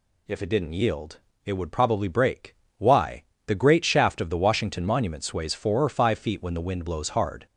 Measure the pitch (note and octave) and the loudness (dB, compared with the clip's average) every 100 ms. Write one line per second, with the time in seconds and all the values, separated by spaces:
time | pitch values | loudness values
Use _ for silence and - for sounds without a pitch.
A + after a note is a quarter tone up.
0 | _ _ - G2+ F2+ G#2+ E2 E2+ A2+ D2 | _ _ -10 -8 -2 -2 -2 -2 0 -2
1 | D#2 - _ _ - F#2+ E2+ - B2 G#2 | -8 -18 _ _ -6 -4 -4 0 2 2
2 | G2+ E2 B2+ - - _ _ _ G#2+ C3+ | 0 2 0 -2 -16 _ _ _ 4 4
3 | C2+ A#1+ _ _ - G2 C3 E3 - D3+ | 2 -8 _ _ -4 2 4 4 4 2
4 | A2+ - F2 E2+ G2 A2 G#2 F#2 F2+ B2 | 2 0 -4 2 2 2 -4 -4 -2 0
5 | G#2 D2+ - F#2 D#2+ - A2 A2 D3 - | -2 -6 -6 -6 -4 -4 0 2 0 2
6 | A#2 G#2+ A#2 G2 F2+ E2+ E2+ F#2 E2+ D#2+ | 0 0 -2 -4 -4 -4 -4 -4 -4 -4
7 | D2+ A#2 D#2+ A#1+ - | -2 -2 -2 -4 -18